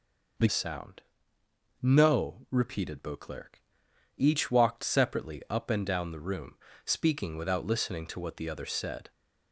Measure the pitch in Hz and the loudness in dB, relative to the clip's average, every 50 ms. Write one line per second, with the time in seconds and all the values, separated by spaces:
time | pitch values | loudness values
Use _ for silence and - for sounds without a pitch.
0 | _ _ _ _ _ _ _ _ 117 107 - - - 82 - - - - - - | _ _ _ _ _ _ _ _ 2 2 2 0 -4 -4 -6 -8 -10 -14 -18 -20
1 | _ _ _ _ _ _ _ _ _ _ _ _ _ _ _ _ - 127 135 147 | _ _ _ _ _ _ _ _ _ _ _ _ _ _ _ _ 2 6 8 8
2 | 156 156 143 104 80 71 80 113 - _ - 127 120 - - 107 90 78 78 69 | 8 8 6 4 0 -2 -6 -14 -10 _ 0 0 0 0 -2 -4 -4 -4 -6 -8
3 | - 76 73 - - - 73 62 - - - _ _ _ _ _ _ _ _ _ | -8 -8 -8 -8 -8 -10 -10 -10 -12 -16 -20 _ _ _ _ _ _ _ _ _
4 | _ _ _ - 131 147 156 - - - 123 123 117 117 - _ - - - 139 | _ _ _ 0 2 2 2 2 -2 2 6 6 6 4 2 _ -8 0 2 2
5 | 127 - - - - 80 76 - - _ 104 113 - - 117 104 98 95 92 90 | 2 2 0 -6 -6 -6 -10 -10 -8 _ -4 -4 0 0 -2 0 0 0 -2 -2
6 | 87 85 80 76 73 92 98 87 71 - - _ - - - - _ - - - | -2 -4 -6 -6 -4 -4 -4 -4 -6 -10 -16 _ -20 -20 -20 -14 _ -6 -4 0
7 | - 160 147 - - 82 78 80 82 87 92 90 65 92 113 113 - - 92 82 | 0 0 0 0 -4 -6 -4 -4 -2 -2 -2 -2 0 -2 -2 -2 -2 -4 -6 -6
8 | 82 80 - 92 87 85 - - 82 80 78 71 71 - - - - 87 64 57 | -6 -6 -8 -6 -6 -8 -6 -6 -6 -6 -6 -6 -8 -6 -6 -6 -6 -6 -8 -8
9 | - - _ _ _ _ _ _ _ _ | -12 -16 _ _ _ _ _ _ _ _